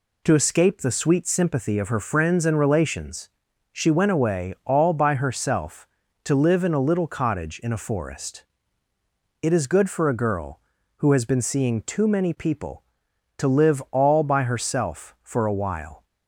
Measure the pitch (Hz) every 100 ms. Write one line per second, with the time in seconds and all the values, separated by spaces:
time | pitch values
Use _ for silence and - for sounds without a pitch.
0 | _ _ - 151 - - 185 - 131 -
1 | 156 175 - - 175 135 - 104 101 113
2 | - 151 160 180 160 156 143 147 160 -
3 | 73 - - _ _ _ _ - 165 156
4 | 202 170 117 95 90 - - 139 170 151
5 | 147 139 135 - - 107 78 - - _
6 | _ _ - 139 156 180 180 151 135 175
7 | 165 - 123 95 80 - 117 117 - 101
8 | 69 67 - - _ _ _ _ _ _
9 | _ _ _ _ 160 170 131 185 196 -
10 | 156 117 117 92 73 73 _ _ _ _
11 | 147 139 113 127 117 139 127 113 - -
12 | 220 202 180 156 165 147 80 - _ _
13 | _ _ _ - 139 131 156 139 - 131
14 | 139 156 143 139 123 120 - 135 98 78
15 | - _ - 120 107 101 98 82 76 73
16 | _ _